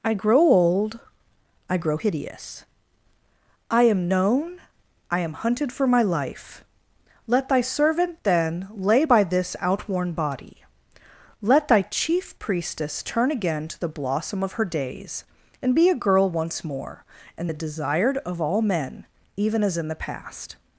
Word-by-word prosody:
I 220 0 +1
grow 215 +6 +4
old, 205 - +4 0.7
I 185 - +1
grow 155 -3 -1
hideous; 160 -2 -5 1.1
I 235 +1 +4
am 200 -7 +4
known, 215 - +1 0.6
I 175 - +1
am 165 -3 -3
hunted 245 - -2
for 270 -1 0
my 245 -1 +5
life: 170 - -4 0.6
let 255 +3 +1
thy 260 -2 +4
servant 320 +7 +1
then 175 -1 +1
lay 215 +6 +3
by 245 -9 +6
this 180 -1 -2
outworn 180 -1 -2
body; 150 -5 -5 0.8
let 280 +8 +4
thy 220 -5 +7
chief 325 - -2
priestess 165 -6 -4
turn 240 +5 0
again 165 - -2
to - - -10
the 170 - -2
blossom 150 +7 -4
of 190 -1 -3
her 220 -3 -1
days, 145 -7 -6 0.4
and 255 0 +2
be 335 +3 +6
a 335 -10 0
girl 195 -1 +4
once 165 -1 -3
more, 140 -5 -8 0.3
and 170 0 -5
the - - -2
desired 160 - -1
of 175 -1 -6
all 190 +8 0
men, 170 -10 -2 0.3
even 215 +1 0
as 190 -4 0
in 165 -2 -3
the 160 - -4
past! - - -10
195 Hz, 155 wpm, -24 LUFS, 165-240 Hz, 1.1 s, thy